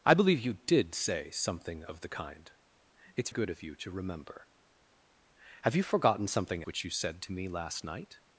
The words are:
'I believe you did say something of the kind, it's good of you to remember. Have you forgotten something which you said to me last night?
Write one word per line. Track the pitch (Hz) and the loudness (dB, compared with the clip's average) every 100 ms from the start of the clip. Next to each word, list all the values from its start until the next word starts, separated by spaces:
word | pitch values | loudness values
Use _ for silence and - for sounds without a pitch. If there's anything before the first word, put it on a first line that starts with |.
'I | - | 8
believe | 165 190 156 | 8 8 4
you | 120 | 2
did | 95 - 165 85 | -4 4 4 4
say | - - 85 76 | -2 -2 -2 -4
something | - - 87 - 82 | -4 -4 -4 -6 -8
of | 82 80 | -10 -10
the | 82 | -8
kind, | - 76 73 80 _ _ _ _ _ - | -8 -8 -10 -20 _ _ _ _ _ -8
it's | - - | -6 -4
good | - 98 | -2 -2
of | 85 | -2
you | 78 | -8
to | 73 - | -10 -8
remember. | 92 92 82 71 - - _ _ _ _ _ _ _ _ _ - - | -6 -6 -6 -10 -16 -18 _ _ _ _ _ _ _ _ _ -20 -2
Have | 117 | 2
you | 151 | 2
forgotten | 190 202 120 104 104 | 2 4 4 4 0
something | - 92 87 78 | 0 0 -4 -4
which | - | -8
you | 87 | -6
said | - 87 85 | -4 -4 -6
to | - | -8
me | 92 95 | -6 -4
last | 85 82 - | -6 -6 -8
night? | 80 82 196 - _ | -8 -10 -12 -20 _